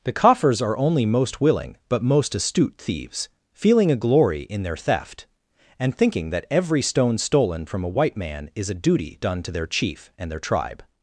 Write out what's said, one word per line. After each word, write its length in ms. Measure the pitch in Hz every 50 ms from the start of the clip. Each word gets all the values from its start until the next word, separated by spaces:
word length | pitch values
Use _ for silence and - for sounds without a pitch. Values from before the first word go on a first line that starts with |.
| _
The 100 | 131 -
Kafirs 480 | - - 226 254 247 - 143 120 104
are 160 | 120 107 110
only 280 | 120 135 156 170 147 117
most 360 | 107 110 123 131 - - -
willing 360 | 135 156 127 82 65 64 - _ _
but 140 | _ 123 113
most 320 | 117 127 139 151 135 - -
astute 440 | 98 - - - - 147 - _
thieves, 520 | _ - - 90 73 64 - - - - - _ _ _ _ _
feeling 380 | _ - 208 233 226 202 165
a 40 | 143
glory 480 | 113 113 117 127 156 147 95 78 73 67
in 200 | - 104 101 95
their 140 | 87 80
theft, 500 | - - - 120 78 - - - - - _ _ _ _ _ _ _ _ _ _
and 180 | _ 127 131 -
thinking 360 | - 233 240 - 98 80 80
that 160 | 85 87 - _
every 320 | 135 170 190 160 160 143
stone 360 | 120 - - 139 127 120 113
stolen 480 | 110 - - - 143 123 92 82 80 80
from 180 | - - 95 90
a 60 | 87
white 280 | 92 127 156 147 -
man 320 | 107 90 78 76 73 73 76 _
is 140 | 113 98 98
a 60 | 98
duty 440 | 87 - 165 180 156 80 71 - _
done 240 | - 101 90 90
to 80 | 85 -
their 160 | 82 85 82
chief 440 | - - - - 95 69 - - _ _
and 140 | - 90 80
their 80 | 78 76
tribe. 440 | - - 113 85 57 - - - - _ _ _